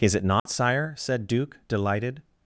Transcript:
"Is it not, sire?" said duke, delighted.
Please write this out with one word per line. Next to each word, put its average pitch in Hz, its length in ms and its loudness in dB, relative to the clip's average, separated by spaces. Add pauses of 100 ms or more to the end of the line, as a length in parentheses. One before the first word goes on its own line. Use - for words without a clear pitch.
"Is 101 140 4
it 95 80 0
not, 95 260 2
sire?" 135 480 -2
said 120 300 -4
duke, 127 400 -2
delighted. 107 560 -2 (220)